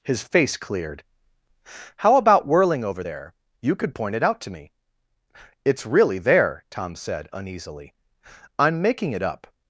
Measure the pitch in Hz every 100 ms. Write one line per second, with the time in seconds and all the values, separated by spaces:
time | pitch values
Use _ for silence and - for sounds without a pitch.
0 | - 120 - 180 127 - - 98 80 76
1 | _ _ _ _ _ _ - - - -
2 | 208 269 220 202 - 160 190 143 107 92
3 | 87 73 73 _ _ _ 120 190 165 -
4 | 104 110 170 226 - 85 73 _ _ _
5 | _ _ _ - - _ 139 135 110 156
6 | 180 95 98 170 92 69 _ - 90 85
7 | - 82 - 98 95 90 85 73 71 _
8 | _ _ - - - - 147 165 196 247
9 | 175 98 92 - - _